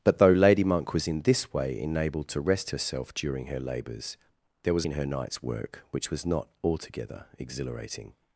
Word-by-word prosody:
But - - +5
though 95 -2 +10
Lady 100 +2 +8
Monk 90 -3 +1
was 80 -1 +1
in 80 -2 -2
this 130 +4 +3
way 65 -2 -2
enabled 80 -1 -2
to 75 - -2
rest 95 +5 +1
herself 65 -1 -4
during 65 -4 -4
her 65 -2 -5
labours, 65 -2 -7 0.5
there 85 - +2
was 85 -1 +1
in 80 - -2
her 70 -1 -3
night's 65 -2 -5
work - - -7
which - - -3
was - - -5
not - - -1 0.2
altogether 80 -1 -4
exhilarating. 65 -1 -8
75 Hz, 185 wpm, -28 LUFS, 65-85 Hz, 0.5 s, though